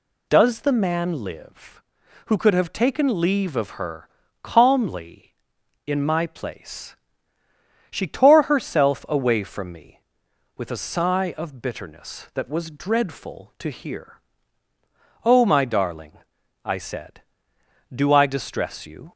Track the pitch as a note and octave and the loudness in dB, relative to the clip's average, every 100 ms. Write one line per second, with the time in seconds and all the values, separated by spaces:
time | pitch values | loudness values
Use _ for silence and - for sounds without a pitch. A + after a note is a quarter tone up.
0 | _ _ _ D3+ B3 A3+ C#4+ B3 F#3+ F3 | _ _ _ 4 4 2 0 0 0 -2
1 | F3 D#3 G2 D#2+ - _ - - _ _ | -2 -4 -6 -8 -14 _ -20 -20 _ _
2 | _ - - G#3 A3 F3+ F3 - B3+ C4 | _ -20 -4 2 4 2 -2 0 -2 0
3 | C#4+ F#3 F3 G3 F#3+ C3 G#2 - F2+ D#2+ | -2 0 0 0 -2 -4 -6 -6 -8 -8
4 | - _ _ _ - A#3 B3 C4+ G3 F2+ | -18 _ _ _ 2 4 6 4 0 -6
5 | E2 F#2+ _ _ _ _ _ _ - D3 | -10 -18 _ _ _ _ _ _ -6 -2
6 | C#3+ D#3+ E3+ - F2 - - - - - | 0 -2 -2 -6 -10 -10 -16 -16 -18 -20
7 | _ _ _ _ _ _ _ _ _ - | _ _ _ _ _ _ _ _ _ -6
8 | F#3 - C4+ D#4 C#4+ C#4+ - D#3+ C#3 C#3 | -6 4 8 8 6 -2 2 2 2 2
9 | - C#3+ B2+ A2+ G2 - F2+ E2+ D#2 _ | -2 0 2 0 -2 -8 -10 -12 -18 _
10 | _ _ _ _ _ - A#2 A2+ - - | _ _ _ _ _ -12 -8 -6 -6 -2
11 | F3 F#3 F#3 - D#3+ C3 B2 - F2 D2+ | 0 0 -4 -6 -10 -6 -8 -8 -12 -14
12 | - - - - B2 D#3 E3 D3+ F3+ A3+ | -16 -18 -10 -8 -4 -6 -6 -12 -2 -2
13 | G3 - - E2+ G2+ _ D#3 B2+ D#3 G2 | -2 -8 -14 -14 -18 _ -10 -8 -10 -10
14 | - - _ _ _ _ _ _ _ _ | -12 -20 _ _ _ _ _ _ _ _
15 | _ _ A#3 B3+ A3 D3 B2+ A2 F#2 D#2+ | _ _ 4 4 6 4 4 0 0 -4
16 | D#2 - _ _ _ _ G#2+ F#2+ - E2 | -16 -20 _ _ _ _ -6 -6 -6 -12
17 | D#2 - _ _ _ _ _ _ _ B2 | -12 -20 _ _ _ _ _ _ _ -2
18 | C#3+ C#3+ C#3+ C3 - - F2 - D#2 D#2+ | 2 4 4 -2 -6 -6 -6 -6 -16 -16
19 | D#3 | -18